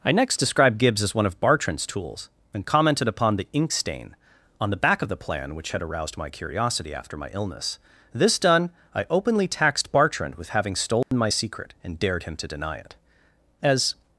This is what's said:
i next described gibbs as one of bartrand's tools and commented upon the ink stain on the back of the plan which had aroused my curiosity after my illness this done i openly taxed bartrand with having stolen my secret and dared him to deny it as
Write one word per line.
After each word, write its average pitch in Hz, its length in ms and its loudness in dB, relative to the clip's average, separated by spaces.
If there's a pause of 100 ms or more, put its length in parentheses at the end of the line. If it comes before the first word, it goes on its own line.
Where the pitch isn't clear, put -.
i 113 80 2
next 247 260 2
described 127 420 4
gibbs 110 240 4
as 101 100 -2
one 107 140 2
of 90 120 -4
bartrand's 113 460 2
tools - 440 -10 (240)
and 98 120 -6
commented 151 420 2
upon 110 280 2
the 95 180 -4
ink 147 200 0
stain 62 440 -6 (460)
on 104 100 0
the 95 60 -2
back 185 260 2
of - 60 -4
the 90 80 -4
plan 73 380 -6
which 80 180 -8
had 90 100 -4
aroused 80 340 -6
my 78 120 -8
curiosity 82 680 -4
after 69 220 -12
my 71 160 -10
illness 95 460 -6 (360)
this 185 240 2
done 175 320 4 (240)
i - 160 -2
openly 196 380 2
taxed - 440 0
bartrand 139 440 2
with 85 140 -12
having 101 260 0
stolen 123 400 0
my 113 140 2
secret - 460 -6 (100)
and 85 140 -8
dared 90 260 0
him 80 120 -8
to 82 120 -10
deny 76 280 -6
it - 200 -16 (680)
as 135 320 2 (240)